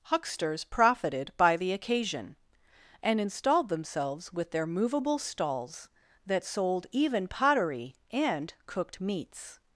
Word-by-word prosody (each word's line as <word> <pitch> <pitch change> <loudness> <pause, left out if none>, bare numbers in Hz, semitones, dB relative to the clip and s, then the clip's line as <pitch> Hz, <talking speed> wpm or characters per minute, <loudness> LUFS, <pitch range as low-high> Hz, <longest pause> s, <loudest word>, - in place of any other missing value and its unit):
Hucksters 165 - -1
profited 180 - +3
by 170 -2 +7
the 185 +2 -1
occasion 235 0 -2 0.7
and 220 0 +3
installed 270 - +2
themselves 155 -2 -4
with 170 -1 -5
their 160 -1 -1
movable 260 - +1
stalls 140 - -4 0.4
that 190 -2 0
sold 185 -3 -1
even 250 -8 +1
pottery 165 - +2 0.2
and 235 - -1
cooked 180 0 -6
meats. 190 -6 -6
185 Hz, 115 wpm, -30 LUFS, 160-240 Hz, 0.7 s, by